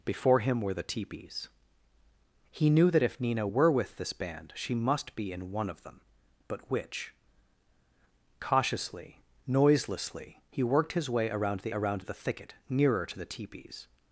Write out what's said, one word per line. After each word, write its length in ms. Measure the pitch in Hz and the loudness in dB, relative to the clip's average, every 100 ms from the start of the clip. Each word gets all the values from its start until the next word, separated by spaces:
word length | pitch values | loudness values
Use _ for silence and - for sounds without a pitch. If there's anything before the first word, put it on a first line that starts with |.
Before 340 | - 98 135 127 | -4 0 4 4
him 220 | 113 120 | 4 0
were 120 | 101 | -2
the 100 | 92 | -4
teepees. 640 | - 117 101 - 90 - - _ _ _ _ _ _ _ _ _ _ | -4 -6 -6 -10 -12 -14 -14 _ _ _ _ _ _ _ _ _ _
He 200 | - 151 | 2 4
knew 220 | 151 175 | 8 6
that 120 | 160 | 6
if 160 | 123 - | 2 0
Nina 280 | 120 113 | -2 0
were 260 | 104 110 165 | 0 4 4
with 260 | 131 - - | 4 -2 -6
this 160 | 95 | -8
band 400 | - 90 80 80 | -6 -8 -8 -14
she 200 | - - | -12 -4
must 400 | 120 117 147 - | -2 0 -2 -4
be 180 | - 101 | -8 -8
in 180 | 90 92 | -8 -6
one 180 | 104 101 | -4 -4
of 140 | 82 | -6
them, 180 | - - _ _ _ _ _ | -16 -20 _ _ _ _ _
but 240 | 104 - | -10 -4
which? 420 | 127 - - - _ _ _ _ _ _ _ _ _ _ _ _ _ | -4 -4 -12 -12 _ _ _ _ _ _ _ _ _ _ _ _ _
Cautiously, 840 | - 135 123 120 - 90 90 - _ _ | 0 2 2 -4 -6 -12 -16 -20 _ _
noiselessly, 960 | - 131 143 147 - 92 - 80 65 - _ | -2 4 6 6 2 -6 -8 -10 -14 -18 _
he 140 | - | -4
worked 300 | 120 139 156 | 0 0 0
his 160 | 175 135 | -4 -2
way 200 | 120 110 | -2 0
around 300 | 107 101 101 | 0 -2 -2
the 140 | 110 | -4
around 300 | 104 101 101 | -2 -2 -2
of 60 | 90 | -6
the 80 | |
thicket 400 | - - - - - _ | -6 -6 -6 -12 -20 _
nearer 360 | 131 143 107 - | 2 4 2 -2
to 120 | 101 | -8
the 80 | 87 | -10
teepees. 600 | - 104 - - - - _ _ | -10 -12 -14 -16 -20 -20 _ _